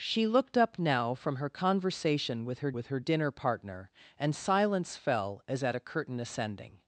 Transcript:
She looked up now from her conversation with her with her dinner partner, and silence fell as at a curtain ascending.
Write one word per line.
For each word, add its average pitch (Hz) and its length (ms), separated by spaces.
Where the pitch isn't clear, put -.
She 226 220
looked 247 320
up 226 220
now 127 340
from 139 220
her 139 120
conversation 170 960
with 123 160
her 143 120
with 120 160
her 135 120
dinner 156 320
partner, 98 580
and 147 160
silence 196 600
fell 101 540
as 131 140
at 123 120
a 123 40
curtain 131 400
ascending. 110 580